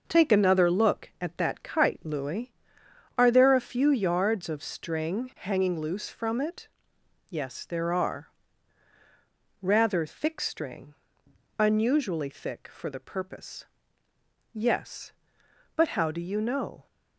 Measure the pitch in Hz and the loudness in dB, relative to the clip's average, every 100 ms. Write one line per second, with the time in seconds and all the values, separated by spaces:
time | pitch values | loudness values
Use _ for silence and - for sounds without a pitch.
0 | _ 339 320 208 196 185 175 180 220 - | _ 2 6 6 6 6 4 4 2 2
1 | - _ 175 - 160 - - - 240 - | -8 _ -10 -4 -4 -4 -6 0 0 0
2 | 156 147 139 190 247 _ _ _ - - | -8 -6 -4 -6 -8 _ _ _ -20 -20
3 | _ - 247 247 262 262 - 240 285 262 | _ 2 4 6 6 4 0 0 2 2
4 | 180 175 202 220 - 151 - - - 160 | 2 2 0 0 -4 -8 -8 -12 -4 -2
5 | 160 196 254 - 180 190 185 170 156 202 | -2 -4 -6 -10 -4 0 0 0 -2 -4
6 | - - 226 233 302 - - _ _ _ | -8 -6 -4 -2 -4 -6 -20 _ _ _
7 | _ _ _ 165 131 - - 170 170 180 | _ _ _ -6 -6 -10 -6 -4 0 0
8 | 127 90 - _ _ _ _ _ _ _ | 0 -2 -12 _ _ _ _ _ _ _
9 | _ _ _ _ _ _ 185 214 226 180 | _ _ _ _ _ _ 0 2 2 0
10 | 151 - 311 - - - 139 110 147 - | -4 -4 -6 -4 -10 -8 -10 -10 -18 -20
11 | _ _ _ _ _ - 214 214 226 294 | _ _ _ _ _ 0 2 2 2 0
12 | 220 165 143 - 143 120 - - 160 131 | 0 -4 -4 -6 -8 -8 -14 -10 -8 -8
13 | - 190 185 - - - - _ _ _ | -8 -8 -8 -12 -14 -18 -20 _ _ _
14 | _ _ _ _ _ 214 226 175 - - | _ _ _ _ _ -4 0 0 -4 -18
15 | - _ _ _ _ _ _ - 320 220 | -18 _ _ _ _ _ _ 0 0 2
16 | 160 156 170 208 220 277 208 - _ _ | -2 -2 -4 -2 -2 -4 -6 -10 _ _
17 | _ | _